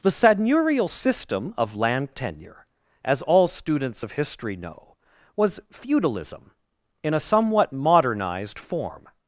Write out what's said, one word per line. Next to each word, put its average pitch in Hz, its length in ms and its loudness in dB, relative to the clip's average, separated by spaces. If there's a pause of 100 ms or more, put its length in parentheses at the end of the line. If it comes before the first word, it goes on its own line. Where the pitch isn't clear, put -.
The 196 80 2
seigneurial 226 800 2
system 175 680 -4
of 107 180 -2
land 123 400 0
tenure, 85 500 -10 (400)
as 135 160 0
all 180 240 6
students 143 580 -4
of 110 120 -8
history 120 420 -6
know, 85 400 -14 (400)
was 208 240 0 (140)
feudalism 170 800 -4 (520)
in 156 100 -2
a 156 60 0
somewhat 214 540 2
modernized 117 880 0
form. - 500 -8 (180)